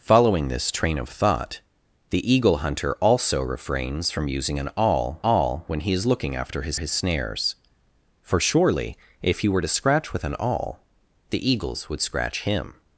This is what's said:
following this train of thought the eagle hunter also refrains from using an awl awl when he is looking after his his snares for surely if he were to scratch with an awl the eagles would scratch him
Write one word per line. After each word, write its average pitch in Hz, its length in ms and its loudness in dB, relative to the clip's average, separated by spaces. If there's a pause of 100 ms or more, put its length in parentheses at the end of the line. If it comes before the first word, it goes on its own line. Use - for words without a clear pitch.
following 107 460 6
this 62 240 -2
train 80 260 -2
of 62 100 -6
thought - 540 -2 (480)
the 98 240 2
eagle 113 240 4
hunter 73 380 -2
also 110 480 2
refrains 65 640 -4
from 78 180 -2
using 69 300 -2
an 69 180 -4
awl 78 460 0
awl 82 440 0
when 80 160 -4
he 95 120 0
is 92 120 -2
looking 117 300 0
after 65 260 -6
his 76 160 -4
his 78 160 -4
snares 65 640 -2 (680)
for 90 200 0
surely 92 560 2 (260)
if 90 160 2
he - 80 0
were 95 140 2
to 82 80 -4
scratch - 420 0
with 95 140 -4
an 73 100 -2
awl - 500 -6 (440)
the - 200 0
eagles 80 400 -2
would 76 120 -4
scratch - 400 -4
him 87 340 -2 (240)